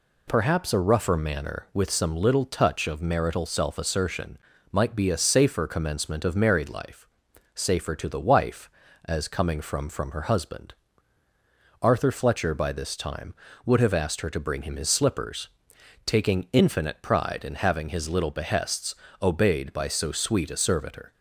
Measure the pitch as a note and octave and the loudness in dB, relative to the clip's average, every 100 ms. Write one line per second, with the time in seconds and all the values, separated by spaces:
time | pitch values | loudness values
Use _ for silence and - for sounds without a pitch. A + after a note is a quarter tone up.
0 | _ _ - A#2 A2 F3 - G#2 F2+ A#2 | _ _ -2 0 2 0 0 2 4 4
1 | - E2 D#2 D2 D2 - - G2 F#2+ - | 4 0 0 -4 -6 -10 -6 -2 -2 0
2 | E2+ D#2+ G#2+ C3+ C3 - G2 - - D2+ | 0 2 2 2 -2 2 0 2 -6 -4
3 | E2+ E2+ E2 F2 D#2+ - D2+ - - G2 | -2 0 0 -2 -4 -2 -2 -2 -2 0
4 | F2+ - B1 - _ _ _ F#2+ A#2 A#2 | -2 -4 -10 -14 _ _ _ 0 0 2
5 | F#2+ E2 - C3 C#3 - D#2 - D#2 D2+ | 0 2 2 4 4 2 -2 -2 -2 -2
6 | - D#2 F2+ F2+ A2 F2 C#2 - - - | -4 -2 0 2 4 4 0 -8 -12 -18
7 | _ _ _ - _ - - F2 - D2+ | _ _ _ -20 _ -6 0 0 0 -6
8 | E2 D2 G2 C3 B1+ - - _ _ _ | -6 -4 4 4 2 -10 -20 _ _ _
9 | - D#2+ - - E2+ D2+ - C#2+ D2+ - | -4 -4 -2 -2 0 -2 -4 -6 -6 -6
10 | C#2 D#2 D#2 G#2+ - - - - _ _ | -6 -6 0 -2 -2 -14 -16 -20 _ _
11 | _ _ _ _ _ _ _ _ A2 B2 | _ _ _ _ _ _ _ _ 2 4
12 | C#3 - B2 A2+ E2+ D2 C#2+ C#2 - - | 2 2 2 2 -2 0 -2 -4 -6 -6
13 | - - E2+ - - - - A#2+ A#2 F2+ | -8 -8 -12 -16 -20 -10 2 4 4 2
14 | D2+ - E2 E2 D2 C#2 D2 C#2+ C#2 - | 0 -4 -4 -4 -4 -4 -6 -6 -2 2
15 | C#3 - - - - _ _ - - - | 2 0 -8 -10 -14 _ _ -20 -20 -10
16 | - A2+ G#2 F#2 - - F#3+ - D#2 - | 0 2 2 0 4 6 6 4 -2 -6
17 | - G2+ - - - - G2 D#2 D2+ E2+ | 0 0 0 -6 -8 0 0 0 -2 -4
18 | D#2 F2+ D#2 D2+ D#2 G#2 - - - - | 0 0 0 -4 -2 -2 -2 -6 -6 -12
19 | - - G2 D#2 G#2+ D2+ C2+ - C#2+ - | -20 0 0 4 2 2 -2 -6 -4 -2
20 | D#2 - - G#2+ C#2+ B1+ - E2 C#2 - | -4 -4 0 0 0 -2 0 0 -2 -14
21 | - _ | -20 _